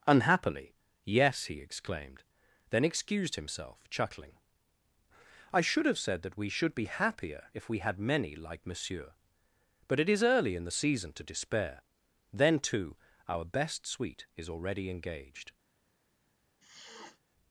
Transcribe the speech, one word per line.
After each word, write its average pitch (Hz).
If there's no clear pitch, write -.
"Unhappily, 113
yes!" 123
he 73
exclaimed; 69
then 117
excused 170
himself, 73
chuckling. 76
"I 180
should 302
have 277
said 90
that 95
we 104
should 160
be 117
happier 98
if -
we 113
had 98
many 107
like 80
monsieur. 87
But 135
it 160
is 208
early 233
in 85
the 87
season 113
to -
despair. 85
Then, 151
too, 92
our 85
best 139
suite -
is 82
already 92
engaged." 82